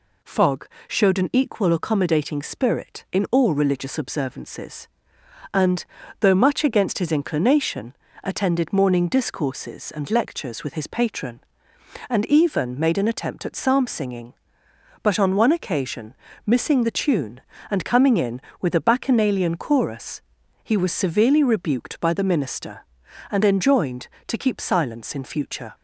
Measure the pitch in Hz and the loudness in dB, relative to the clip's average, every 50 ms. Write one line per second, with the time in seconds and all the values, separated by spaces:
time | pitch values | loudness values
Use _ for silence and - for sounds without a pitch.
0 | _ _ _ _ _ - - - 196 147 135 - - _ - - - _ - - | _ _ _ _ _ -8 0 2 2 2 2 -2 -10 _ -20 -20 -14 _ -2 2
1 | 214 196 180 190 175 - - 254 269 - - - 220 175 170 165 - - 226 196 | 4 4 4 4 2 2 2 0 0 0 -4 -2 0 2 2 0 0 -2 0 0
2 | 190 165 165 151 143 - 151 143 - - - _ 269 233 165 117 - _ _ - | 2 2 2 0 0 -2 -6 -6 -6 -8 -6 _ 0 0 0 -2 -4 _ _ -20
3 | _ _ - 190 202 - - 269 262 196 151 143 147 139 139 135 - 135 - - | _ _ -2 -2 -2 2 2 4 4 4 2 2 2 0 0 -2 -4 -8 -6 -6
4 | 131 - - 156 135 127 - 131 123 - - - 117 117 - - - _ _ _ | -6 -4 -4 -4 -4 -4 -6 -10 -14 -12 -12 -12 -12 -12 -14 -18 -20 _ _ _
5 | _ _ _ _ _ _ - - - - - 196 190 180 180 175 - _ - - | _ _ _ _ _ _ -20 -20 -18 -4 0 2 2 2 2 0 -4 _ -20 -20
6 | - - - _ - 196 190 185 226 285 277 - - 277 - 214 196 160 - - | -20 -20 -4 _ 4 4 6 6 4 2 2 2 -2 0 2 2 0 0 -2 -4
7 | 180 151 160 143 143 - - 147 175 240 294 294 - - - 131 110 120 - _ | -2 0 -2 -2 -2 -2 -2 0 2 4 2 2 0 -2 -8 -8 -10 -12 -16 _
8 | _ _ _ - - - 185 - 202 180 170 160 165 - - 190 196 190 185 175 | _ _ _ -10 -8 -8 -4 -2 0 0 2 0 0 0 2 2 4 4 4 2
9 | 175 170 - 262 - - - - 143 135 127 - - 127 - - - - - 151 | 2 2 0 0 -2 -2 -6 -4 -4 -4 -4 -6 -12 -12 -12 -12 -14 -12 -8 -8
10 | 143 - 147 147 - - - - - 127 113 - - 147 - 160 - - - - | -6 -2 -2 -2 -2 -4 -10 -10 -8 -8 -8 -8 -8 -6 -6 -6 -8 -6 -2 -2
11 | 240 220 - - - 127 117 120 _ _ _ _ _ _ _ _ _ - - - | -2 -2 -2 -6 -10 -10 -10 -12 _ _ _ _ _ _ _ _ _ -20 -18 -18
12 | - - 254 208 208 - 285 302 339 311 - 170 127 123 123 131 160 160 170 196 | -8 -2 -2 -2 2 4 4 4 4 4 2 -2 -2 -2 -2 0 0 0 2 2
13 | 196 226 220 - - 139 - - - - - - - 262 262 277 254 - - - | 0 -2 -2 -2 -6 -8 -8 -6 -10 -10 -10 -4 0 0 2 2 0 -2 -4 -8
14 | 143 127 123 120 117 120 - _ _ _ _ _ _ _ _ _ _ _ - _ | -8 -8 -8 -10 -12 -14 -18 _ _ _ _ _ _ _ _ _ _ _ -20 _
15 | _ 214 180 - 202 190 190 196 226 262 339 - - - 190 143 131 - - 127 | _ 0 2 2 2 2 4 4 4 4 4 0 -2 -4 -4 -4 -2 -4 -8 -10
16 | 107 110 127 _ _ - - - _ 208 226 247 - - 294 254 233 233 _ - | -12 -12 -16 _ _ -20 -20 -10 _ 0 0 0 2 2 2 2 2 0 _ -2
17 | - - 262 175 123 104 117 127 _ _ - - - - 208 185 - - - 247 | 0 0 0 0 0 -4 -8 -14 _ _ -20 -20 -8 -4 -4 -4 -2 2 2 4
18 | 262 277 240 185 131 120 117 127 - - - _ - 175 - 165 - 220 240 247 | 4 4 4 2 2 -2 -4 -8 -12 -16 -10 _ -2 0 0 2 4 4 2 2
19 | - - 254 226 214 208 202 190 185 170 170 175 - - 294 269 202 120 110 113 | 2 2 2 2 4 2 2 0 0 0 -2 -4 0 0 2 2 2 0 -4 -8
20 | - - - - _ _ _ _ _ _ _ _ _ - 220 202 175 180 - - | -12 -16 -16 -16 _ _ _ _ _ _ _ _ _ -2 0 0 0 -2 -2 -2
21 | - 175 160 208 220 254 285 311 294 247 226 185 - 170 139 120 _ - - - | -2 0 2 2 4 4 4 4 4 2 0 0 0 -2 -2 -2 _ -10 -8 -2
22 | - 165 170 202 196 190 180 156 135 131 - - - 113 101 - - _ _ _ | -2 0 0 0 0 0 0 0 0 -4 -8 -12 -12 -12 -14 -16 -20 _ _ _
23 | _ _ - - - - - 196 208 202 196 190 - 269 277 240 160 131 123 127 | _ _ -20 -20 -10 -4 -2 2 2 2 2 2 2 2 2 2 2 -2 -6 -10
24 | - - _ _ _ - - - - 269 - - - - - 180 151 120 113 117 | -12 -16 _ _ _ -8 -8 -2 -2 -4 -4 -4 -4 0 0 0 0 0 -4 -10
25 | 113 - - 143 131 - - 151 139 _ - - 123 110 - _ | -12 -8 -8 -8 -8 -6 -6 -6 -6 _ -8 -12 -12 -14 -14 _